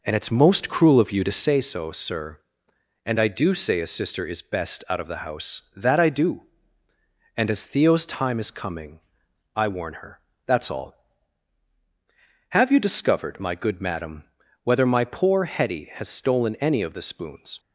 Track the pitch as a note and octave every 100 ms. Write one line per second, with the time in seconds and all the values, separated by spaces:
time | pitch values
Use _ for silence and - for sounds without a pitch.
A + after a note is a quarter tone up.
0 | - G#2+ - A#2 D#3 G3+ - - E3 C3
1 | G#2 G2 F#2+ - - C#3+ A#2+ F2+ D#2+ D#2+
2 | - E2+ D#2 D#2 _ _ _ _ _ _
3 | - A2 A2 G2 E3 F#3 - F2+ E2 -
4 | G2 - E2+ E2+ - G2+ E2+ - - F2+
5 | E2 D#2 D#2+ D#2 - - _ - A#2+ D3+
6 | E3 C#3 E3+ F#2+ _ _ _ _ _ _
7 | _ _ _ - A2 G#2+ - C#3 D#3+ E3
8 | - - C3 A2+ G#2+ - G2+ E2 D2+ D#2
9 | _ _ _ _ _ A2 G#2+ F#2 D#2+ D#2
10 | - - _ _ - B2 - C2+ C2+ _
11 | _ _ _ _ _ _ _ _ _ _
12 | _ _ _ _ _ F#3 B3 C#4 G3+ -
13 | - F2 D2+ - F#2+ F2+ A2 F2+ F#2+ E2
14 | D#2+ D#2 - _ _ _ - B2 B2+ B2
15 | A#2+ - F#3+ F#3+ F3 - A#2 E2 D2+ -
16 | - - C3+ B2+ A2+ A2 D3+ C3 E2+ E2+
17 | - - E2 C#2 - - _